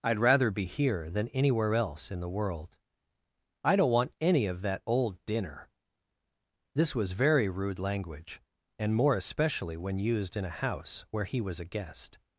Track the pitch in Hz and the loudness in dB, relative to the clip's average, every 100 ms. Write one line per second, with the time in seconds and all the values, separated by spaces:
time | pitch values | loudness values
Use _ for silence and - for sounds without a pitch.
0 | 120 107 120 135 120 101 92 - 143 92 | 0 4 6 6 4 0 -4 0 0 0
1 | 80 95 110 127 139 113 110 110 110 - | -2 -2 -2 2 2 2 2 2 0 -4
2 | - 92 87 95 101 82 82 _ _ _ | -8 -6 -4 -2 -2 -4 -10 _ _ _
3 | _ _ _ _ _ _ 139 196 143 120 | _ _ _ _ _ _ 2 4 6 4
4 | 123 _ 165 165 101 90 98 95 - 123 | 2 _ 4 4 2 0 -2 -2 0 2
5 | 120 92 - 110 87 69 - _ _ _ | 0 -4 -2 -2 -2 -8 -18 _ _ _
6 | _ _ _ _ _ _ _ 139 165 127 | _ _ _ _ _ _ _ 0 0 0
7 | 98 92 143 151 101 92 98 95 95 101 | -2 2 4 4 2 -2 -4 -2 -2 -2
8 | 85 78 82 - _ _ _ - 107 110 | -4 -10 -14 -20 _ _ _ -4 0 4
9 | 143 104 - - 156 - 85 82 95 95 | 4 2 0 0 -2 -2 -6 -6 -4 -2
10 | 107 113 95 107 95 - 131 78 - - | 0 0 -2 -4 -6 -4 -6 -4 -6 -10
11 | - 107 98 131 98 87 85 110 85 - | -6 -6 -4 -4 -4 -6 -6 -6 -8 -12
12 | - - _ | -16 -18 _